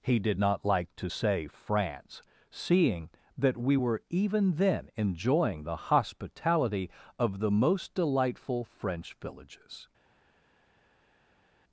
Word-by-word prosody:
He 125 -2 +2
did 105 -1 -1
not 100 0 +1
like 90 -4 +1
to 90 - -5
say 95 -3 -1
"France," 105 +4 -4 0.3
seeing 165 - +2 0.3
that 130 -2 +2
we 135 +4 +2
were 120 -5 +1
even 195 0 +2
then 190 +2 +1
enjoying 105 - +1
the - - -4
hospitality 115 - 0 0.3
of 100 -5 0
the 110 -1 +1
most 130 - +2
delightful 130 -6 0
French 90 -6 -7
villages. - - -14
115 Hz, 115 wpm, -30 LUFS, 100-145 Hz, 0.3 s, He